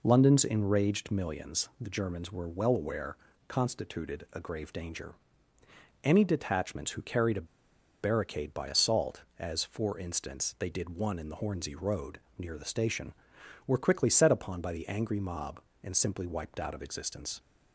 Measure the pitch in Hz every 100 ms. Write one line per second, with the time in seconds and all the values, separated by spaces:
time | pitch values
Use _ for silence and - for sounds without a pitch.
0 | 117 123 135 139 - 107 101 104 101 101
1 | - 98 85 73 71 - - _ 110 104
2 | 92 87 90 90 85 85 113 117 73 73
3 | 71 - - _ _ - 123 - 110 -
4 | 73 71 - - 82 80 76 - 82 82
5 | 82 - _ _ _ _ _ - - _
6 | 131 185 190 156 - 92 - 73 73 -
7 | - 120 117 104 82 _ _ _ _ _
8 | 104 113 95 - 73 71 69 69 - 110
9 | 69 - - - 85 80 - - 107 92
10 | 90 - - 69 - - 92 90 85 82
11 | 107 90 78 - 107 92 76 71 92 98
12 | 71 - _ - 87 78 - - 113 -
13 | 67 - _ - - - - 127 - 180
14 | 120 - 160 117 - 90 87 82 82 101
15 | 113 104 92 82 71 - _ _ 95 90
16 | - 95 87 82 78 - 78 69 71 -
17 | - - - - _ _ _